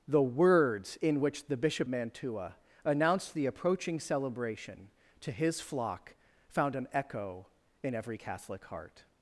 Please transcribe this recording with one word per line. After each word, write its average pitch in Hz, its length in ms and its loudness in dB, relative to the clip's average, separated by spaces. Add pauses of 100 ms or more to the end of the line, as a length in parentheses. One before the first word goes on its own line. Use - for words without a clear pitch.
The 143 140 6
words 135 800 4
in 151 180 2
which 143 280 0
the 143 100 -2
Bishop 151 320 0
Mantua 117 680 -6 (280)
announced 160 500 2
the 147 120 0
approaching 175 540 0
celebration 113 920 -4 (300)
to 143 120 -8
his 160 280 0
flock 113 540 -6 (340)
found 143 260 0
an 127 180 -6
echo 101 560 -4 (340)
in 131 120 -2
every 110 240 -6
Catholic 98 500 -8
heart. - 380 -14 (180)